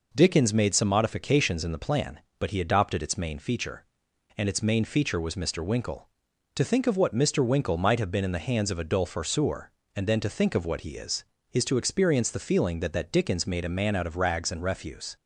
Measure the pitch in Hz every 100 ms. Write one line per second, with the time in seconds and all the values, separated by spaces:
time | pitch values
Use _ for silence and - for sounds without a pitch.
0 | _ - 185 170 117 110 104 - 104 101
1 | 110 - - 143 - 85 85 80 - 143
2 | 71 69 _ _ 95 95 85 98 104 90
3 | 76 - 82 73 - 120 73 - _ _
4 | _ _ _ - 101 - 107 113 110 147
5 | 143 87 82 76 80 - 85 120 - 71
6 | _ _ _ _ _ - 139 254 254 190
7 | 175 110 147 - 120 139 127 85 98 117
8 | 98 101 95 87 - 120 104 85 80 98
9 | 87 - 80 - 135 76 - _ _ -
10 | 98 110 107 - 202 107 87 76 80 65
11 | 57 - - _ _ 127 - 127 - -
12 | 185 139 113 - - 185 98 85 85 85
13 | 76 175 - 90 92 87 85 90 104 101
14 | 85 82 90 82 82 82 92 92 80 60
15 | - -